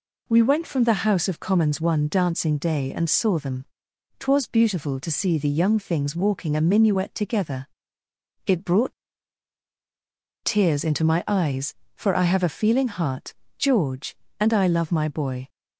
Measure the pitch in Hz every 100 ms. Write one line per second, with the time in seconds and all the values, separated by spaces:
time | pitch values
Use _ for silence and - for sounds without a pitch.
0 | _ _ _ 226 226 302 330 269 233 196
1 | 202 190 - 165 - 185 151 151 170 156
2 | 147 190 180 165 156 147 170 151 135 -
3 | 165 - 220 170 139 131 - _ _ _
4 | _ _ - 277 - 226 226 175 147 135
5 | 165 151 185 160 147 147 190 214 - 156
6 | 143 165 202 190 160 151 160 208 220 190
7 | 190 - 208 214 185 131 135 _ _ _
8 | _ _ _ _ - 180 - 185 254 _
9 | _ _ _ _ _ _ _ _ _ _
10 | _ _ _ _ - 208 185 147 156 147
11 | 160 165 - 202 156 131 143 - - _
12 | 214 185 175 185 180 - 214 240 262 196
13 | 151 131 - - - _ 277 240 139 131
14 | - - - _ 220 220 185 170 165 160
15 | 151 156 135 127 131 _ _